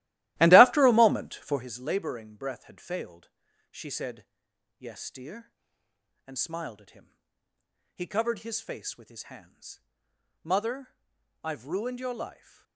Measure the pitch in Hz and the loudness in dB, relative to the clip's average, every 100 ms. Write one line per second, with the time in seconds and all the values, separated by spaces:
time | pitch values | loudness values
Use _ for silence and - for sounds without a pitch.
0 | _ _ _ - 165 180 262 302 262 220 | _ _ _ 2 10 12 10 8 4 6
1 | 220 113 80 - - 139 123 107 131 190 | 4 2 -6 -16 -4 -4 -4 -10 -6 -6
2 | 160 120 107 104 135 123 - 95 - 180 | -6 -10 -12 -10 -8 -8 -14 -20 -10 -8
3 | 107 87 - _ _ _ _ - 151 - | -8 -16 -20 _ _ _ _ -14 -10 -6
4 | 131 113 _ _ _ _ _ _ 123 104 | -8 -10 _ _ _ _ _ _ -14 -12
5 | - - 131 220 - _ _ _ _ _ | -14 -12 -14 -14 -18 _ _ _ _ _
6 | _ _ - 131 - 165 147 104 101 104 | _ _ -12 -8 -6 -6 -8 -10 -20 -20
7 | 92 _ _ _ _ _ _ _ _ - | -20 _ _ _ _ _ _ _ _ -12
8 | 175 202 226 208 226 214 - 127 - - | -4 -2 -2 -4 -6 -8 -8 -10 -10 -12
9 | 110 117 - 123 87 _ - - _ _ | -16 -16 -14 -16 -18 _ -18 -18 _ _
10 | _ _ _ _ 156 190 220 269 262 _ | _ _ _ _ -2 -2 -2 -8 -14 _
11 | _ _ _ _ 156 143 127 185 240 247 | _ _ _ _ -8 -8 -6 -6 -4 -6
12 | 254 240 110 67 - - _ | -8 -8 -10 -12 -20 -20 _